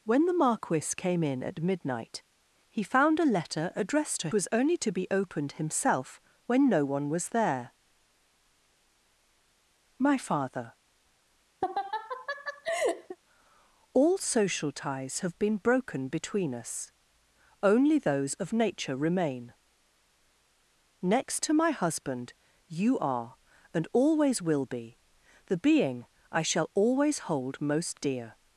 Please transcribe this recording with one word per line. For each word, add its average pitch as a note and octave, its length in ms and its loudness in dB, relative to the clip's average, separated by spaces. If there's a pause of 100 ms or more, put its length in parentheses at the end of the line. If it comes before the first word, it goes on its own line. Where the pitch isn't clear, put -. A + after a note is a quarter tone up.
When B3+ 220 4
the F4+ 80 2
marquis A#3 600 2
came F3+ 280 0
in C3+ 200 0
at - 180 -6
midnight D#3 600 -4 (440)
he - 140 -6
found D4 380 4
a D#4+ 120 4
letter D#3+ 440 -2
addressed A#3+ 460 -2
to E3 120 -4
was G3+ 180 0
only C#4+ 280 2
to A3 120 -2
be F#3 200 -4
opened F#3 420 -2
himself D#3 680 -2 (260)
when B3+ 220 4
no D#3 160 4
one C#3 240 -2
was E3+ 200 -2
there:" C#3+ 440 -2 (2250)
My C#4 180 2
father, C3 580 -4 (3250)
"All D#4+ 240 4
social F#3 560 0
ties C3+ 480 -8
have F3 180 -6
been G#3+ 200 0
broken G3+ 500 0
between D#3+ 440 -4
us, - 380 -10 (720)
only C4 360 6
those C#3 360 0
of G#3+ 260 -4
nature G#3 380 -2
remain. C#3+ 560 -2 (1500)
Next G#3 420 0
to D#4 100 0
my D#4+ 180 4
husband, C#3 640 -4 (340)
you G3+ 320 0
are A#2+ 380 -4 (360)
and E3 200 0
always C#4+ 480 4
will D3+ 240 0
be A#2 340 -10 (460)
the F#3+ 120 -2
being E3+ 480 2 (280)
I D#3+ 100 0
shall D#3+ 300 0
always C4 580 2
hold C3+ 300 -4
most D3 400 -2
dear. B2 340 -4 (220)